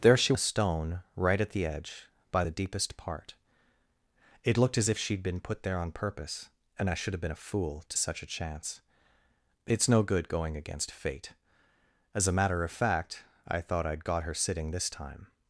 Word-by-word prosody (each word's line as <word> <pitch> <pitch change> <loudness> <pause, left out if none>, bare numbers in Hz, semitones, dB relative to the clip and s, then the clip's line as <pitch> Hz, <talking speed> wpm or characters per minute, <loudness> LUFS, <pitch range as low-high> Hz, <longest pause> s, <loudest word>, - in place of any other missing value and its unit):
There 120 +2 +11
she 125 +2 +6
a 130 - +4
stone 85 -4 +1
right 95 +3 +4
at 105 0 +1
the 95 -3 -1
edge, 80 0 -7 0.2
by 90 -1 +4
the 85 -2 -1
deepest 100 +3 -2
part. - - -9 1.1
It 120 -1 +4
looked 125 +1 +5
as 115 -2 +5
if 110 - +3
she'd 105 -4 -1
been 90 -1 -3
put 110 +1 -6
there 95 -2 -1
on 85 -1 -3
purpose, 100 +5 -6 0.3
and - - +1
I - - +1
should - - -3
have - - -4
been - - -4
a - - -13
fool 75 -7 -2
to - - +1
such - - +1
a - - -10
chance. 80 -2 -5 0.9
It's 115 0 +5
no 115 -3 +8
good 90 -5 0
going 80 -2 -2
against 75 -1 -4
fate. 65 - -7 0.8
As 100 -2 +4
a - - +4
matter 90 -2 +3
of 85 - -2
fact - - 0 0.2
I 85 - 0
thought 85 -1 -1
I'd 80 +1 -4
got 85 -2 0
her 80 -1 -5
sitting 80 -2 0
this 90 +2 0
time. - - -11
90 Hz, 200 wpm, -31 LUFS, 80-105 Hz, 1.1 s, There